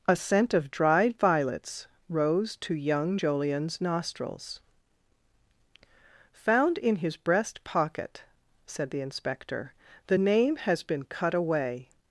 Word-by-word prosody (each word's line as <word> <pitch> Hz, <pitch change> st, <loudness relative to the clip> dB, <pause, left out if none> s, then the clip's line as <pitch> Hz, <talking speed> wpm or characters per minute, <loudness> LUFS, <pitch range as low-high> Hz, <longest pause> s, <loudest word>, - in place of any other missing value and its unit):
A 185 Hz, -, +7 dB
scent 205 Hz, +6 st, +2 dB
of 155 Hz, -7 st, +2 dB
dried 175 Hz, +10 st, +4 dB
violets 160 Hz, -11 st, +1 dB, 0.2 s
rose 165 Hz, +7 st, +1 dB
to 180 Hz, -, -5 dB
young 150 Hz, +4 st, 0 dB
Jolyon's 145 Hz, -2 st, -1 dB
nostrils. 170 Hz, -1 st, -5 dB, 1.7 s
"Found 275 Hz, -, +3 dB
in 230 Hz, -, +2 dB
his 165 Hz, -4 st, -4 dB
breast 190 Hz, +7 st, 0 dB
pocket," 160 Hz, -4 st, -3 dB, 0.4 s
said -, -, -6 dB
the 140 Hz, -, -4 dB
Inspector; 135 Hz, -1 st, -7 dB, 0.3 s
"the 190 Hz, -1 st, +3 dB
name 220 Hz, +10 st, +4 dB
has 175 Hz, -, 0 dB
been 145 Hz, -4 st, -4 dB
cut 170 Hz, +6 st, -3 dB
away!" 135 Hz, -7 st, -1 dB
170 Hz, 120 wpm, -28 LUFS, 150-200 Hz, 1.7 s, A